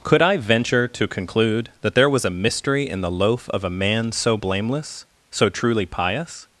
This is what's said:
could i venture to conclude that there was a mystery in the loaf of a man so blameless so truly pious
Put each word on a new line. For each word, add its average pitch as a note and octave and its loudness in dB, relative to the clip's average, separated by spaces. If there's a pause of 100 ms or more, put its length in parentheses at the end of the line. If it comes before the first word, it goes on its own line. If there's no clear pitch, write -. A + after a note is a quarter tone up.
could D3+ 4
i F#3+ 4
venture A#2+ 2
to A2+ -2
conclude A2 0 (120)
that G#2+ -2
there C3+ 6
was C3 2
a F#2+ 2
mystery B2 -2
in F#2+ -4
the F2 -2
loaf G2+ 0
of G2 -4
a F#2 -2
man G#2+ 0
so A2+ 0
blameless G#2 -4 (240)
so - 2
truly A2+ 0
pious G#2+ -4 (120)